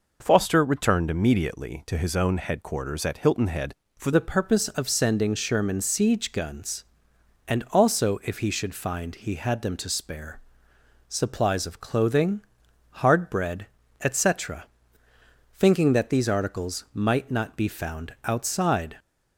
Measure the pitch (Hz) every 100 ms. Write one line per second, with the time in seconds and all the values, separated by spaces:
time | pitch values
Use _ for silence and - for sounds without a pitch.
0 | _ _ - 175 - 165 139 139 - 90
1 | 82 82 110 110 76 - 64 65 - 85
2 | 87 90 92 92 - 80 - 73 65 78
3 | 85 - 151 - 107 80 69 - _ _
4 | 139 147 - 190 190 214 - - 131 -
5 | 120 110 107 107 - 113 101 95 - -
6 | 214 226 - 101 78 73 - - _ _
7 | _ _ _ _ - 117 - 180 226 -
8 | 107 101 - - 110 - 101 - 98 87
9 | 85 - 107 87 120 113 104 90 95 -
10 | - 78 78 - - _ _ _ _ _
11 | _ - 120 - 107 95 87 - - 117
12 | 113 143 170 208 _ _ _ _ _ -
13 | 127 170 175 98 87 90 104 _ _ _
14 | 131 - 190 170 - - - _ _ _
15 | _ _ _ _ _ _ 190 180 151 120
16 | 113 135 117 101 98 - 90 - - 107
17 | 107 127 135 123 110 - 107 - 80 80
18 | 82 - - 117 - - 180 110 80 -
19 | _ _ _